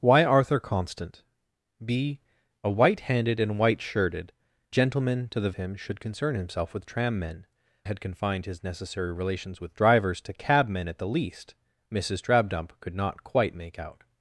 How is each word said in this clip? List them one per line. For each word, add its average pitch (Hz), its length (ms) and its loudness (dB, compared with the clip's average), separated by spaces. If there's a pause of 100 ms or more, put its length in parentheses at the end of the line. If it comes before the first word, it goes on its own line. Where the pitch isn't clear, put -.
Why 131 220 8
Arthur 135 360 4
Constant, - 600 -6 (640)
B 131 360 -4 (420)
A 104 80 0
white 131 300 4
handed 117 380 0
and 107 200 0
white 113 200 4
shirted, 90 540 -2 (400)
gentleman 127 560 0
to 113 120 -4
the 101 140 0
him 95 220 -8
should - 240 -10
concern 127 340 -4
himself 90 400 -6
with 101 100 -8
tram 120 320 -4
men, 85 300 -8 (360)
had 104 160 -6
confined 95 460 -4
his 90 180 -10
necessary 90 500 -6
relations 92 480 -6
with 87 140 -12
drivers 107 460 4
to - 120 -12
cabmen 104 540 0
at 85 120 -8
the 95 100 -4
least, 131 480 -6 (340)
Missus 98 300 -2
Drabdump 95 580 0
could 87 160 -10
not 98 300 -4
quite 107 320 0
make 85 240 -12
out. 78 240 -14 (180)